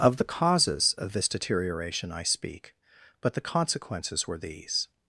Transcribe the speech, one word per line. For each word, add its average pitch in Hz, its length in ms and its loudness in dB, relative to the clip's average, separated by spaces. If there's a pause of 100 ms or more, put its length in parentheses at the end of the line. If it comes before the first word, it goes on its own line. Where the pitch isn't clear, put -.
Of 127 160 6
the - 140 0
causes 165 640 4
of 92 160 -6
this 98 160 0
deterioration 87 800 -2
I 85 120 -6
speak; - 520 -6 (460)
but - 140 0
the - 80 -4
consequences - 840 -2
were 85 120 -4
these. 82 500 -4 (200)